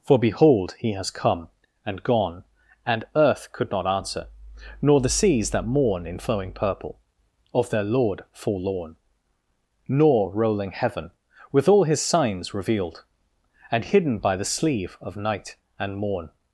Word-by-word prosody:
For 140 - +6
behold, 120 - +4
he 115 -3 -2
has 95 -2 -5
come, 80 -1 -1 0.4
and - - -7
gone, 85 +3 0 0.4
and - - 0
"Earth - - +3
could - - -4
not 95 - -3
answer; 95 -7 -3 0.5
nor 145 +1 +6
the 130 -1 +1
seas 125 - +3
that - - -2
mourn 115 -8 +1
In 85 +2 -9
flowing 100 -6 -4
purple, - - -5 0.5
of 120 0 +1
their 110 -3 -1
Lord 110 -3 0
forlorn; 95 -5 -5 0.9
Nor 135 - +4
rolling 105 -3 -1
Heaven, - - -4 0.4
with 140 +6 +4
all 200 -2 +8
his 155 -2 +1
signs 110 - 0
revealed 100 -4 -3 0.7
And 115 -1 0
hidden 150 - +2
by 95 - +1
the 95 - -5
sleeve 115 - -1
of - - -11
night 105 -2 -5 0.2
and 100 0 -5
morn." 100 -7 -5
105 Hz, 150 wpm, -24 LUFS, 95-130 Hz, 0.9 s, all